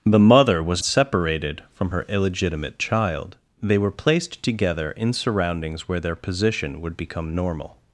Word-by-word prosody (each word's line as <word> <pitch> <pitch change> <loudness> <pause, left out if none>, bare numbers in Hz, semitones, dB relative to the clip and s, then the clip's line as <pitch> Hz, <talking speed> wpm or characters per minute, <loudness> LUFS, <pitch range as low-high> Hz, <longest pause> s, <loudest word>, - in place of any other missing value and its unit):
The 110 0 +6
mother 115 -5 +8
was 90 +2 -1
separated 80 - +1
from 95 -3 -3
her 90 -1 -3
illegitimate 95 -7 -3
child; 105 -9 -1 0.3
they 105 -1 +2
were 100 0 +1
placed 160 - 0
together 90 -10 -2
in 115 +1 -2
surroundings 85 -10 -3
where 90 -1 -2
their 85 -1 -4
position 95 -6 -2
would 85 0 -8
become 85 -1 -7
normal. 85 -5 -5
90 Hz, 150 wpm, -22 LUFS, 80-110 Hz, 0.3 s, mother